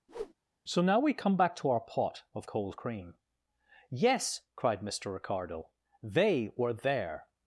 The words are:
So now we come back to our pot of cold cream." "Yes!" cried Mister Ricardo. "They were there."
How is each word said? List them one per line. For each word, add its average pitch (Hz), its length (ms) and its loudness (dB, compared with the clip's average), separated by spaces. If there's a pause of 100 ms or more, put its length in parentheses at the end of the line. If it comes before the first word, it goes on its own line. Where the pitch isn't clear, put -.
(680)
So - 140 2
now 190 180 6
we 294 140 2
come 196 240 0
back 175 200 4
to 147 120 -2
our 120 100 4
pot - 460 -4 (100)
of 104 140 -8
cold 98 320 -4
cream." 101 380 -10 (760)
"Yes!" 226 520 2 (120)
cried 107 260 0
Mister 101 300 -6
Ricardo. 90 600 -6 (300)
"They 131 540 2
were 120 180 0
there." 107 540 -2 (200)